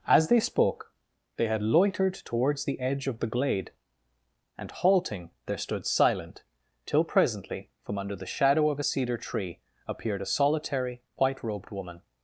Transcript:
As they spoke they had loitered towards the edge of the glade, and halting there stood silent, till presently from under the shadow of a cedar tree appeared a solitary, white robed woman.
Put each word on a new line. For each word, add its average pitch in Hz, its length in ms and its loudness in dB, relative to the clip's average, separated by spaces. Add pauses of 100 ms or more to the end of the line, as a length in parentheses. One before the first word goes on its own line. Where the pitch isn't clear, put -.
As 156 220 6
they 120 100 6
spoke - 520 0 (460)
they 117 100 2
had 110 140 0
loitered 185 540 2
towards 135 500 -2
the 135 140 -2
edge 135 280 -2
of 120 120 -4
the - 80 0
glade, 120 440 -2 (880)
and 101 140 -8
halting 135 580 0 (160)
there - 140 -2
stood 98 260 -4
silent, 98 580 0 (420)
till 156 180 2
presently 110 680 0 (160)
from 101 120 -4
under 98 180 -4
the 92 100 -8
shadow 151 440 2
of 143 100 -2
a 143 40 -2
cedar 123 360 -2
tree 95 420 -6 (260)
appeared 104 360 -4
a 95 40 -4
solitary, 143 760 -2 (140)
white 135 280 0
robed 104 260 -6
woman. 90 320 -8 (220)